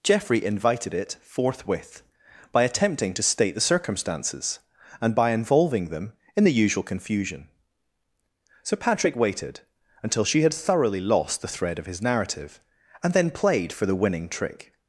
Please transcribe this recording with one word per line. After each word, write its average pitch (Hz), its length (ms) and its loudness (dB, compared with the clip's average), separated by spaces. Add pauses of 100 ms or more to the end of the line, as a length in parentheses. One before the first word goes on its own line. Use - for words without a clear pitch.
Geoffrey 196 400 2
invited 110 520 0
it 101 260 -4
forthwith, - 800 -4 (500)
by 120 120 6
attempting 123 500 0
to 104 100 -4
state - 300 2
the 113 80 -4
circumstances, - 960 -2 (420)
and 113 140 0
by 117 160 4
involving 113 600 2
them 82 240 -8 (220)
in 208 100 6
the 170 100 6
usual 104 300 2
confusion. 92 640 -4 (1160)
Sir 202 140 -2
Patrick 190 360 0
waited 101 460 -2 (420)
until 110 220 0
she 151 180 2
had 156 120 4
thoroughly 117 480 0
lost 92 400 0
the 113 100 -10
thread 85 260 -4
of 80 80 -10
his 90 140 -10
narrative 104 640 -4 (420)
and 175 80 0
then 175 180 2
played 127 420 0
for - 140 -2
the 95 100 2
winning 90 340 0
trick. - 420 -8 (160)